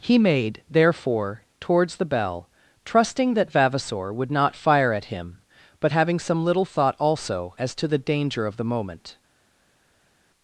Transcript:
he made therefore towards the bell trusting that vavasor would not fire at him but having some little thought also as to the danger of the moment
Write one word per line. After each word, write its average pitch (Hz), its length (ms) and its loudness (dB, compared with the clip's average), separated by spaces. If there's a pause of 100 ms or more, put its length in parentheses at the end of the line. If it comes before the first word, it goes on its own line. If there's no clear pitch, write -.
he 240 140 4
made 143 500 2
therefore 127 760 0 (160)
towards 175 380 0
the 190 80 -2
bell 101 440 -4 (360)
trusting 240 500 2
that 202 160 0
vavasor 127 600 0
would 123 200 -4
not 143 260 0
fire 139 380 4
at 101 120 -4
him 90 360 -10 (400)
but 151 100 2
having 165 300 0
some 165 240 -2
little 175 200 0
thought 139 360 0
also 104 580 -2
as 127 180 -6
to 160 120 -4
the 151 100 0
danger 143 480 -2
of 107 120 -6
the 120 60 -4
moment 110 520 -6 (1300)